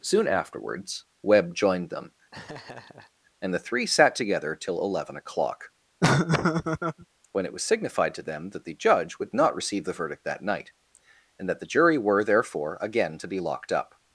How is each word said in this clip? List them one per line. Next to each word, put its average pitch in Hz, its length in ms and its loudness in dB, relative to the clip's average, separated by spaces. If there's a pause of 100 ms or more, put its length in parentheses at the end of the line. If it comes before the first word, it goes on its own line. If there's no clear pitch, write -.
Soon 208 240 2
afterwards - 760 -4 (160)
Webb 95 320 6
joined 92 380 2
them, 73 220 -10 (1300)
and 92 140 -4
the 87 60 -2
three - 260 -2
sat - 300 6
together 80 400 -2
till - 260 -4
eleven 82 340 -2
o'clock, - 540 -4 (1600)
when 95 140 -2
it - 80 -10
was - 100 -8
signified 127 520 0
to - 60 -10
them 80 280 -8
that - 160 -12
the 85 80 -10
judge - 480 0
would - 120 -8
not 240 220 2
receive - 300 -4
the 90 80 -6
verdict 80 320 -8
that - 180 -6
night; 90 300 -4 (680)
and 95 100 -6
that 87 120 -2
the 85 100 -14
jury 156 280 4
were, 104 260 4
therefore, 95 560 0
again 104 380 0
to - 100 -12
be 95 100 -4
locked 80 340 -4
up. - 220 -2 (220)